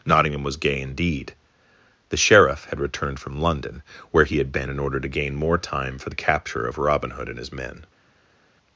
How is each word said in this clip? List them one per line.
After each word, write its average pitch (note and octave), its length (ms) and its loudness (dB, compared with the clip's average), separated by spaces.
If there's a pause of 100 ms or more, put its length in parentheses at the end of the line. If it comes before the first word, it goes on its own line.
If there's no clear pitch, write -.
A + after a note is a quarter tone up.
Nottingham D2+ 380 4
was C#2 140 -4
gay C#2+ 240 0
indeed. C2+ 520 -2 (760)
The - 80 -2
Sheriff F2 480 6
had C#2+ 140 -8
returned C#2+ 400 -6
from C#2 200 -10
London, D2+ 440 -2 (280)
where D#2 140 6
he D2+ 140 0
had C2+ 140 0
been C2 180 -4
in C#2 120 -4
order C2+ 200 -2
to C2+ 80 -6
gain C#2 280 -4
more D#2+ 220 2
time C2 400 -4
for - 120 -10
the D#2 80 -8
capture D2 520 -2
of B1 120 -6
Robin C#2+ 320 2
Hood B1 180 -10
and A#1+ 100 -10
his B1+ 140 -12
men. C2 320 -10 (920)